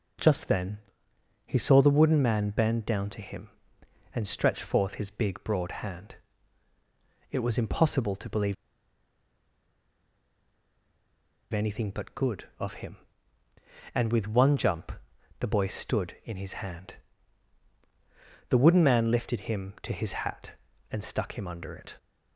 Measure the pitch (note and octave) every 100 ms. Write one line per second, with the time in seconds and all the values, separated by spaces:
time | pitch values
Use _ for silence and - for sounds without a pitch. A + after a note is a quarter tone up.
0 | _ - D#3+ D3 - F#2+ F#2 G#2 _ _
1 | _ _ _ _ - A#2+ - C3+ C#3 C#3+
2 | D#3 D#3 B2+ G#2+ G#2 G#2 A2 A#2 G#2+ G#2
3 | G2+ - G2 F2 - _ _ _ - _
4 | - B2 G#2 - C#3 - - A2+ G2 -
5 | G2+ - G#2 F#2 - G2 F2 - G#2+ F2+
6 | G#2 - _ _ _ _ _ _ _ _
7 | _ _ _ C#3 A#2+ A2+ A2+ - D#3+ -
8 | A2 G2 G2+ A2 G2+ G2 _ _ _ _
9 | _ _ _ _ _ _ _ _ _ _
10 | _ _ _ _ _ _ _ _ _ _
11 | _ _ _ _ _ G#2 G#2+ G#2 G#2 G2+
12 | - - C3 G2 - _ G2+ - E2+ G2
13 | _ _ _ _ _ _ _ - - C3
14 | A2+ A2+ G#2 A2+ C3+ D3 G#2 E2 - -
15 | - _ _ - A2 G#2 G2 - - A#2
16 | F2 - - F#2+ F#2+ - G2 E2+ F#2 -
17 | _ _ _ _ _ _ _ _ _ _
18 | _ _ - - _ B2 C#3+ F3 D3+ A#2+
19 | A2+ A2+ - A2 - G#2 F#2+ - - G2
20 | G#2+ - - - - - _ _ _ G#2+
21 | - - G2 - F#2 E2+ E2+ D#2+ - -
22 | _ _ _